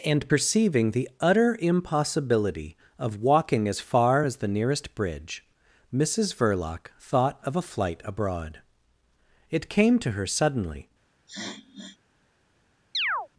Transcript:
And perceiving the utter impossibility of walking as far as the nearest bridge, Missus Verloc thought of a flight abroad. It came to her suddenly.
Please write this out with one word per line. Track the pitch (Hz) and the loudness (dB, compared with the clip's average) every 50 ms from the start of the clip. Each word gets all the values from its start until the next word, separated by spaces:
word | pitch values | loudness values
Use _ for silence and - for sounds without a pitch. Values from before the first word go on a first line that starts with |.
| - | 0
And | 156 147 147 - | 0 0 0 2
perceiving | - 156 139 - - - 214 226 202 151 120 110 110 | 2 2 2 2 2 2 2 2 4 4 2 2 2
the | 104 123 135 - _ _ | 0 -2 -4 -4 _ _
utter | 156 170 196 220 233 240 226 - | 2 4 6 6 4 4 2 0
impossibility | 165 170 175 180 175 - 160 151 147 - - 160 143 123 120 110 104 98 80 80 76 76 - _ _ _ _ - | 0 2 2 2 0 0 0 0 0 0 -2 -4 0 2 2 2 2 0 -4 -6 -10 -12 -14 _ _ _ _ -8
of | 131 117 104 101 | -6 -6 -6 -2
walking | 110 131 143 160 160 - 151 113 104 | 2 4 4 4 4 2 0 0 2
as | 101 95 - | 0 -2 -4
far | - - - 123 120 123 131 143 151 | -6 0 2 4 4 4 4 2 2
as | 139 - | 0 -4
the | - - | -4 -4
nearest | 101 101 104 110 127 147 143 - - _ | -2 -2 0 0 0 -2 -4 -6 -12 _
bridge, | - 104 90 78 73 78 82 - - _ _ _ _ _ _ _ _ _ _ | -4 -4 -4 -4 -8 -12 -12 -14 -14 _ _ _ _ _ _ _ _ _ _
Missus | - 131 156 156 - 226 214 190 - | -2 0 0 0 0 -2 -2 -2 -2
Verloc | - 123 107 101 90 82 80 80 82 _ - _ _ | 0 0 0 2 0 -2 -6 -8 -10 _ -20 _ _
thought | - - - 127 123 139 131 - - | -8 0 0 2 2 2 -2 -4 -8
of | 139 135 | -4 -4
a | 180 165 | -4 -6
flight | - - 117 98 90 85 - - | -4 -4 -4 -2 -2 -4 -6 -10
abroad. | - 98 107 107 95 90 85 80 80 78 - _ _ _ _ _ _ _ _ _ _ _ _ _ _ _ _ _ _ | -10 -6 -4 -4 -4 -4 -6 -8 -10 -14 -18 _ _ _ _ _ _ _ _ _ _ _ _ _ _ _ _ _ _
It | 160 160 - _ | -6 -6 -6 _
came | - 202 214 233 247 226 | 2 4 4 6 4 4
to | - 131 | 2 -2
her | 98 101 98 | -2 -2 -4
suddenly. | 95 - - 156 151 139 123 95 82 76 71 - _ _ _ _ _ _ _ _ _ - - - - - - _ _ _ - - - - _ _ _ _ _ _ _ _ _ _ _ _ _ _ _ _ _ _ _ _ - - - - - 740 571 _ | -4 0 0 0 0 2 -2 -4 -4 -8 -10 -14 _ _ _ _ _ _ _ _ _ -14 -12 -12 -12 -12 -14 _ _ _ -18 -18 -18 -20 _ _ _ _ _ _ _ _ _ _ _ _ _ _ _ _ _ _ _ _ -4 -2 0 -2 -2 -4 -8 _